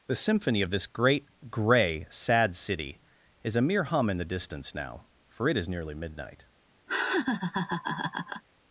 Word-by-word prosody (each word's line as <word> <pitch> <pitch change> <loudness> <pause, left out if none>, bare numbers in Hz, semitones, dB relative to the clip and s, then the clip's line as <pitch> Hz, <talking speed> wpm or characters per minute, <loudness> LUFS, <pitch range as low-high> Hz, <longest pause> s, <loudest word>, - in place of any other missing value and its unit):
The - - -1
symphony 200 - +4
of 95 -3 -2
this 100 -2 +1
great, 135 +4 +2 0.2
gray, 110 -9 +2
sad 115 -6 +4
city 80 -7 -1 0.4
is 110 -1 -3
a 120 - +3
mere 185 +8 +2
hum 140 -7 0
in 95 - -2
the 90 - -5
distance 85 -5 -4
now, - - -10 0.2
for - - -2
it - - +1
is 85 - -2
nearly 80 -4 -7
midnight. 80 -2 -12
100 Hz, 145 wpm, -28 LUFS, 85-125 Hz, 0.4 s, symphony